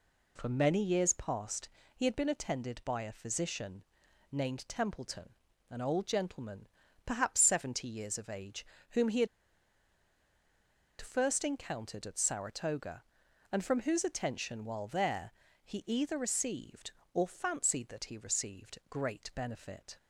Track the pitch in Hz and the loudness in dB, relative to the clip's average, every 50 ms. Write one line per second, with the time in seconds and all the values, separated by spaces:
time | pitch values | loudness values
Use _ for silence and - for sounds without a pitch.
0 | _ _ _ _ _ _ _ - - 120 123 131 143 147 165 202 214 185 180 180 | _ _ _ _ _ _ _ -6 -2 0 4 6 6 6 6 6 4 4 4 6
1 | 180 151 - - - - 135 107 104 107 - - - - - - - - _ - | 6 4 2 0 0 -2 -2 -2 -2 -4 -6 -6 -6 -10 -18 -20 -20 -20 _ 0
2 | 254 254 - - 285 294 294 _ - - 151 131 120 127 120 - - - 123 117 | 0 2 2 2 0 0 0 _ 0 -2 -2 -2 -2 -6 -6 -4 -2 -2 -2 -2
3 | 113 107 - - - 117 - - 170 165 - - 110 98 92 101 - _ _ _ | -2 -4 -8 -8 -6 -4 0 0 0 0 -2 -6 -6 -8 -8 -12 -16 _ _ _
4 | _ _ _ _ _ _ - 139 135 131 131 123 - - - - 226 214 - - | _ _ _ _ _ _ -2 0 0 0 -2 -4 -6 -8 -2 0 0 0 0 -6
5 | 127 - - - 87 - - _ _ _ _ _ _ _ 123 120 123 135 156 180 | -8 -8 -8 -10 -10 -16 -20 _ _ _ _ _ _ _ -6 -2 0 2 2 2
6 | 202 - 226 202 185 180 - - 123 107 101 101 104 - _ _ _ _ _ - | 2 2 2 2 0 0 -6 -8 -8 -8 -8 -10 -14 -20 _ _ _ _ _ -10
7 | _ - 247 220 262 - _ - - - 190 170 - 131 120 - - 123 110 110 | _ -4 2 2 2 2 _ 6 8 8 8 4 2 -2 -4 -4 -4 -4 -4 -4
8 | 107 104 - - 104 113 107 98 98 101 - - - - - - - _ - 233 | -4 -4 -4 -6 -4 -6 -6 -6 -6 -8 -10 -10 -12 -12 -20 -20 -20 _ 2 4
9 | 233 226 208 247 233 220 _ _ _ _ _ _ _ _ _ _ _ _ _ _ | 4 4 6 4 2 2 _ _ _ _ _ _ _ _ _ _ _ _ _ _
10 | _ _ _ _ _ _ _ _ _ _ _ _ _ _ _ _ _ _ _ - | _ _ _ _ _ _ _ _ _ _ _ _ _ _ _ _ _ _ _ -16
11 | - - - 254 254 277 269 - - 294 285 - - - 151 117 110 - - 104 | -16 -2 2 2 4 4 2 2 2 0 -2 -2 -2 -4 -4 -4 -4 -6 -8 -8
12 | - 104 - - - - 135 104 98 107 - - - 160 151 147 - 95 80 107 | -8 -6 -2 0 0 2 2 0 -2 -4 -6 -2 0 0 0 0 -4 -8 -10 -10
13 | _ _ _ _ _ _ _ _ _ _ - 196 185 - 262 247 - 294 330 339 | _ _ _ _ _ _ _ _ _ _ -2 -2 2 2 0 2 4 2 2 2
14 | - 339 - - - 147 117 - - - 120 110 107 113 113 107 104 107 135 180 | 2 -2 -2 0 0 0 0 -2 -6 -6 -6 -6 -4 -4 -4 -4 -4 -2 0 2
15 | 196 165 113 95 - 113 _ _ _ _ _ _ _ - - 202 - - 226 247 | 2 2 2 0 -4 -8 _ _ _ _ _ _ _ -8 -8 -6 -2 0 2 2
16 | 285 - 320 285 254 226 - - - 254 190 - 57 - - - - - - - | 2 0 0 -2 0 0 0 0 0 0 -2 -4 -6 -12 -16 -14 -14 -14 -14 -14
17 | - _ _ 175 185 180 - - - 359 339 - - - - 135 117 - 107 107 | -20 _ _ 2 2 2 0 -2 -2 -2 0 2 2 2 2 2 -2 -6 -8 -10
18 | - - 117 110 107 - - - - 104 98 95 110 - - - _ _ - 143 | -8 -8 -8 -10 -4 -2 -2 -2 -2 -4 -8 -12 -16 -16 -18 -18 _ _ -4 -2
19 | 139 127 104 - - - - 135 123 120 113 - - - 92 82 _ - - - | -2 -2 -2 -4 -10 -8 -4 -4 -4 -4 -4 -8 -10 -12 -12 -12 _ -16 -18 -16
20 | _ | _